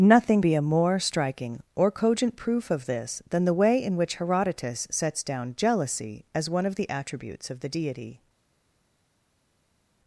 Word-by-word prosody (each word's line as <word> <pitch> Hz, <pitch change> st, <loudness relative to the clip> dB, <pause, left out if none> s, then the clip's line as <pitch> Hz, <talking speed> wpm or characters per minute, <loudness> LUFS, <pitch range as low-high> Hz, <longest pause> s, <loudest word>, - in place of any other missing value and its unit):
Nothing 220 Hz, 0 st, +8 dB
be 170 Hz, -4 st, +4 dB
a 150 Hz, -, +2 dB
more 165 Hz, +5 st, +3 dB
striking 130 Hz, -9 st, -2 dB
or 190 Hz, +4 st, +4 dB
cogent 230 Hz, +2 st, +1 dB
proof 235 Hz, -2 st, -2 dB
of 150 Hz, -7 st, -2 dB
this 125 Hz, 0 st, -5 dB
than 175 Hz, +1 st, +2 dB
the 175 Hz, +1 st, +2 dB
way 235 Hz, +5 st, +5 dB
in 190 Hz, -3 st, -2 dB
which 170 Hz, -1 st, 0 dB
Herodotus 175 Hz, -, -1 dB
sets 155 Hz, -2 st, -1 dB
down 125 Hz, -3 st, -6 dB
jealousy 145 Hz, -, -1 dB
as 155 Hz, +1 st, -1 dB
one 180 Hz, +2 st, 0 dB
of 195 Hz, -1 st, -2 dB
the 205 Hz, -2 st, -3 dB
attributes 140 Hz, -1 st, -8 dB
of 130 Hz, -1 st, -10 dB
the 145 Hz, -, -6 dB
Deity. 130 Hz, -6 st, -7 dB
165 Hz, 160 wpm, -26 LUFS, 130-195 Hz, -, Nothing